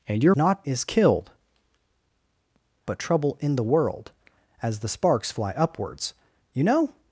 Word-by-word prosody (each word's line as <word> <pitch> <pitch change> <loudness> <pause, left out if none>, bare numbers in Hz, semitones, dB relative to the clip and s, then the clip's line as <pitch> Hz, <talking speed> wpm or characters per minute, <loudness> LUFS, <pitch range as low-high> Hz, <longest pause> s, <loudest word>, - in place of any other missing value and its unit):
And 105 +4 -1
your 180 +4 +7
naught 190 +5 +2
is 130 -2 -2
killed! 225 - +3 1.6
But - - -5
trouble 150 -5 0
in 145 -1 0
the 120 - 0
world. 150 +8 0 0.5
'As 115 -2 -3
the 115 - -6
sparks - - +1
fly - - -4
upwards,' - - -3 0.4
you 135 - -1
know. 295 - +3
145 Hz, 145 wpm, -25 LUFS, 125-185 Hz, 1.6 s, your